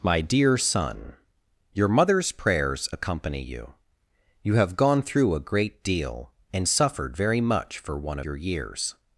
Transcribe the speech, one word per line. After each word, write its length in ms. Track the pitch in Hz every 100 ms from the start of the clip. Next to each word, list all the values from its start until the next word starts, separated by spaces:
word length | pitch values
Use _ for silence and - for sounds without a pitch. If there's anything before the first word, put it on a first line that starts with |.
My 180 | 95 85
Dear 360 | 80 131 139 127
Son, 560 | - 98 71 - - - _ _ _ _ _
Your 140 | - 101
mother's 440 | 117 180 190 175
prayers 580 | - 110 85 69 67 -
accompany 540 | - - 82 78 69
you. 300 | 64 60 58 - _ _ _ _ _ _
You 100 | 104
have 220 | 110 92 92
gone 260 | 139 143
through 320 | 139 143 123
a 60 | 78
great 420 | 69 104 107 _
deal 480 | 98 90 67 58 60 _ _
and 160 | 95 90
suffered 480 | - 147 - 67 64
very 240 | 104 117
much 380 | 117 104 - -
for 200 | - 73
one 220 | 73 71
your 140 | 71 71
years. 600 | 90 85 53 - - - _